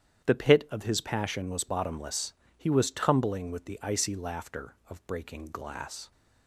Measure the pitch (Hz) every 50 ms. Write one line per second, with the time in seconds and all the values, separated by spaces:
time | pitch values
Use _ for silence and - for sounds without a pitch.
0 | _ _ _ _ _ - 123 - - - 147 147 - - - 107 - 120 110 -
1 | - - - 110 104 101 - 101 92 92 92 90 - - 95 90 92 87 82 78
2 | 73 73 - - - - _ _ _ - _ _ - 165 147 135 - - - -
3 | - - 147 131 120 107 98 95 90 87 87 87 - - 98 - - 101 104 101
4 | - - 101 95 87 87 85 85 - - - 80 67 64 - _ _ - 90 -
5 | _ - 92 85 80 - 80 76 78 78 76 - 76 73 69 - - - - -
6 | - - _ _ _ _ _ _ _